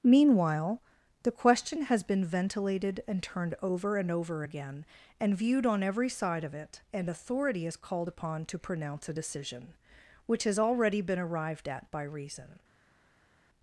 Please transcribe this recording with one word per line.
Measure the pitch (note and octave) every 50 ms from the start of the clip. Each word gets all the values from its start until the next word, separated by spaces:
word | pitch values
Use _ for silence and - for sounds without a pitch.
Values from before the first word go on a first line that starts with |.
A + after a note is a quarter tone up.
| -
Meanwhile, | A#3+ B3 C#4+ D4 D4 B3 F#3+ E3+ D#3+ D#3 D3+ D#3+ F3+ A3+ A#3+ _ _ _ _ _ _ _ _
the | - B3
question | A#3+ - - A#3+ A#3+ - - - D#4 E4 C#4+
has | - B3 G#3
been | F3 - G3 G3 F#3
ventilated | E3 F3 F3+ F#3 G3 - G#3 G3 G3 G3 F#3+ F#3+ G3 F#3+ - -
and | - G#3 F#3
turned | - - - F#3 F3 E3+ - -
over | - F#3+ F#3 F3+ F#3+ G3+ G#3
and | G3+ F#3+ E3+
over | E3+ E3+ E3+ E3+ E3+ D#3
again, | D3+ D3 D#3 D3 C#3 C#3 C#3 C#3+ D#3 _ - - - - _ _
and | A3+ G3+ G3+
viewed | F3+ G#3+ A#3 B3+ C4+ A#3+
on | A#3+ G#3+ G3+ F#3+
every | G3 G3 A3+ B3+
side | B3+ - - G#3+ F3+ E3+ E3 D#3
of | D3 D3
it, | D3 D3+ - - - _ _ -
and | G3 F3+ E3+
authority | D#3+ - - - B3 C4+ C#4+ C#4 A#3+ F3 E3
is | E3 -
called | - - - F#3+ E3+ E3+
upon | F3 E3+ - - D#3+ D#3+ D#3 D#3+
to | - - E3+
pronounce | - - F#3 D#3+ D3+ D3 C#3+ C#3+ - -
a |
decision, | D#3 D#3+ D#3 - - D3 C#3+ - B2+ B2 - - - _ _ _ - - - - - - _
which | - A3+ A3+ -
has | A3+ G3 G#3
already | A3 A3+ B3 A#3+ A3+ G#3+ G3 G#3
been | G3 F3+ F#3 F3+
arrived | F3+ E3 E3+ D#3+ D#3 D#3+ D#3 - - D3
at | C3 B2 - -
by | - D3+
reason. | D3 C#3+ D#3 D3+ C#3+ D3 - - C3 C#3+ - - _ _ _ _ _ _ _ _ _ _ _ _ _ _ _ _ _ _ _ _